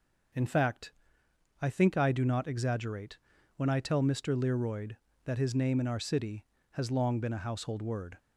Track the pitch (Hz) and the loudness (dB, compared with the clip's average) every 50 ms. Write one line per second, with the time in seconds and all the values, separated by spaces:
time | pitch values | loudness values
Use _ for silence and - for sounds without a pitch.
0 | _ _ _ _ _ _ _ 131 123 - - 156 135 123 - _ - - _ _ | _ _ _ _ _ _ _ -4 -4 0 2 2 2 2 0 _ -16 -20 _ _
1 | _ _ _ _ _ _ _ _ _ _ _ _ - 139 - - 185 190 - 165 | _ _ _ _ _ _ _ _ _ _ _ _ -4 -4 2 4 4 4 6 4
2 | 139 139 127 127 127 127 123 123 - 156 131 120 123 127 120 113 110 113 107 101 | 4 4 4 4 2 2 2 2 0 -2 -4 -2 0 0 0 0 -2 -4 -6 -6
3 | 101 - - _ _ _ _ _ _ _ _ - 135 135 135 135 131 - 156 143 | -8 -12 -16 _ _ _ _ _ _ _ _ -2 0 2 2 0 0 2 2 4
4 | 135 139 139 - - 147 135 127 127 127 127 123 120 113 110 104 104 107 113 _ | 4 4 2 0 0 -2 0 2 2 2 2 2 0 -2 -2 -4 -6 -8 -12 _
5 | _ _ _ _ _ - 127 120 135 127 120 131 131 131 131 127 123 123 120 110 | _ _ _ _ _ -4 0 0 0 2 2 2 2 2 2 2 0 0 -2 -4
6 | - - 160 139 117 107 107 104 _ _ _ _ _ _ _ - 131 117 131 131 | -2 -2 -2 -2 -2 -4 -10 -12 _ _ _ _ _ _ _ -6 -4 -2 0 0
7 | 123 123 120 117 117 117 117 107 90 117 113 107 - - 110 107 107 117 113 104 | 2 2 2 0 0 -2 -4 -4 -4 -6 -6 -6 -6 -6 -6 -6 -4 -4 -4 -6
8 | 92 87 90 - _ _ _ | -6 -10 -14 -18 _ _ _